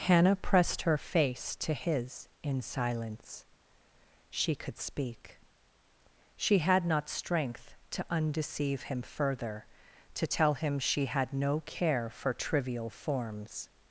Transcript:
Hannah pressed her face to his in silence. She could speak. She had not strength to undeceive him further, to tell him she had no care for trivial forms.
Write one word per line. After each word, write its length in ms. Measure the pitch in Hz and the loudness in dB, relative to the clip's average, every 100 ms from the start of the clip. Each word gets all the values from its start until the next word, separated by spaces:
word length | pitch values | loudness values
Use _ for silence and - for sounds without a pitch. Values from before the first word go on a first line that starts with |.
Hannah 300 | - 175 175 | 6 8 8
pressed 460 | 196 - 185 170 - | 4 6 6 4 0
her 160 | 170 151 | 0 0
face 580 | - 170 139 123 - - | 2 2 2 0 -10 -6
to 180 | - | -4
his 520 | 147 - 143 127 - - _ | -2 0 0 -2 -10 -18 _
in 200 | 147 135 | -2 -2
silence. 840 | - 139 123 117 113 107 - - - _ _ _ _ _ _ _ _ | -2 -2 -2 -2 -4 -8 -12 -18 -18 _ _ _ _ _ _ _ _
She 240 | - - | -4 -2
could 240 | 147 - - | -2 -6 -8
speak. 580 | - - 131 117 - - - _ _ _ _ _ _ _ _ | -8 -4 -4 -6 -18 -20 -20 _ _ _ _ _ _ _ _
She 220 | - - 202 | -8 2 2
had 300 | 156 185 170 | 4 2 4
not 200 | 156 - | 0 -2
strength 680 | - - 170 135 117 - - - | -10 -2 0 0 -6 -14 -20 -10
to 120 | - - | -8 -2
undeceive 760 | 170 156 151 147 - 143 135 | 0 0 -2 -4 -2 -2 -2
him 200 | - 127 | -4 -6
further, 640 | - - 139 139 117 107 - - - - - | -6 -2 0 0 -4 -6 -12 -20 -20 -20 -14
to 100 | - | -4
tell 300 | 160 - 156 | -2 2 2
him 240 | 139 151 143 | 4 0 0
she 260 | - - | 0 0
had 260 | 135 135 131 | 0 0 0
no 280 | 135 139 151 - | 0 0 -2 -4
care 420 | - 170 131 113 | -2 0 2 -2
for 240 | - 135 | -4 -4
trivial 560 | 123 - 147 127 120 113 | -2 0 0 0 -4 -6
forms. 800 | - - 135 113 107 104 - - _ _ | -6 -2 -2 -2 -6 -8 -10 -12 _ _